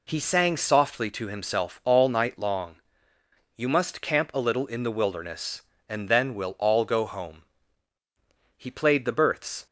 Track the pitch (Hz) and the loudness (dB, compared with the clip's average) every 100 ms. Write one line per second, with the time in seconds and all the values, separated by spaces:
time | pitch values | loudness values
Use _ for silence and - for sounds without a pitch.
0 | - 156 - 180 175 165 - 143 143 - | -6 -6 0 2 2 0 4 4 4 -2
1 | 110 - 107 101 98 101 87 - 123 127 | -6 -4 -8 -8 -4 -2 -2 -4 4 6
2 | 131 117 117 - 104 98 87 82 _ _ | 6 2 -2 -2 -2 -2 -6 -14 _ _
3 | _ _ _ _ _ - 123 156 185 - | _ _ _ _ _ -6 0 0 0 -8
4 | - 151 156 139 120 117 139 117 120 110 | -2 0 0 -2 0 0 -2 -4 -4 0
5 | 104 87 85 80 - - _ _ _ 107 | -2 -2 -10 -10 -10 -12 _ _ _ -8
6 | 101 117 135 104 92 - 107 113 110 113 | 0 0 2 -4 -6 0 2 2 2 -2
7 | 107 98 87 80 _ _ _ _ _ _ | -2 -6 -10 -12 _ _ _ _ _ _
8 | _ _ _ _ _ _ 127 - 151 147 | _ _ _ _ _ _ -14 0 2 2
9 | 123 113 151 - - - - | 0 2 2 0 -8 -12 -14